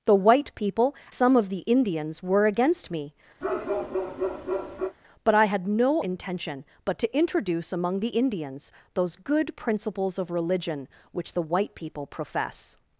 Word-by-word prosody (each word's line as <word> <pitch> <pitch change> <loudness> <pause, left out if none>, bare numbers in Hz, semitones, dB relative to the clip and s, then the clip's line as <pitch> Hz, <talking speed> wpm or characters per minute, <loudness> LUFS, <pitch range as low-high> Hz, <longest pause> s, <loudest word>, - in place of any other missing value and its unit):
The 210 - +8
white 230 +9 +6
people 230 +6 +1 0.2
some 250 0 +6
of 215 -5 +3
the 195 -1 -4
Indians 175 -11 +1
were 200 +3 +4
against 255 - +2
me, 150 -3 -6 2.1
but 220 - +6
I 215 +1 +8
had 200 -2 -2
no 245 +10 +3
intention 180 - -4 0.2
but 190 - -2
to 235 +4 0
introduce 190 - +1
among 180 +2 -1
the 230 +3 -3
Indians 165 - -1 0.2
those 180 -2 0
good 300 +10 -1
principles 200 -4 -2
of 180 -2 -3
religion 170 -5 -2 0.2
which 175 - -6
the 175 - 0
white 180 +6 -1
people 155 -3 -9
profess. - - -3
195 Hz, 145 wpm, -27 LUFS, 175-230 Hz, 2.1 s, The